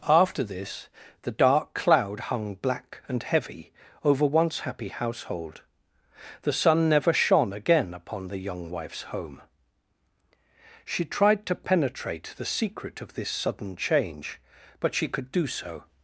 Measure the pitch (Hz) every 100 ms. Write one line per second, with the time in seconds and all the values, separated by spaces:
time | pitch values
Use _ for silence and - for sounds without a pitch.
0 | - 160 185 - 107 92 98 - - -
1 | - _ - 110 131 143 - - - 151
2 | 101 104 - 120 104 95 127 123 _ -
3 | - 127 - 160 - 78 - _ - _
4 | 151 135 143 151 165 - 156 - 101 -
5 | 117 117 - 90 80 - _ _ _ _
6 | _ - - - - 143 175 160 160 151
7 | 165 - - 175 113 101 107 165 92 87
8 | - 101 92 98 95 90 85 85 80 -
9 | - 104 82 69 - _ _ _ _ _
10 | _ _ _ _ _ _ - - - -
11 | 165 - 202 214 - 185 - 185 147 -
12 | - 82 - - 120 - 156 - 85 -
13 | 101 - 104 - - 110 101 90 - 156
14 | 95 76 - - _ - - _ 156 -
15 | 156 - 127 185 147 - 87 80 - _